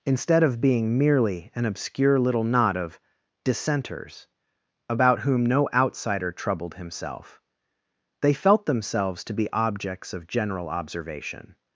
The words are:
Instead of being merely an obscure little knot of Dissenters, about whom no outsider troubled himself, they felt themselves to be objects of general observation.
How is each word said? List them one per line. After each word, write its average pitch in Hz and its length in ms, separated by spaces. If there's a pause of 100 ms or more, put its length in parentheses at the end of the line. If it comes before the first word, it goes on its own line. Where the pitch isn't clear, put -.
Instead 160 380
of 123 160
being 117 380
merely 120 560
an 120 120
obscure 135 540
little 120 240
knot 113 320
of 87 240 (440)
Dissenters, - 840 (640)
about 123 300
whom 123 260
no 131 280
outsider 101 580
troubled 87 440
himself, - 640 (840)
they 143 120
felt 196 320
themselves 104 580
to - 100
be 107 180
objects 101 640
of 85 140
general 98 420
observation. 80 880 (200)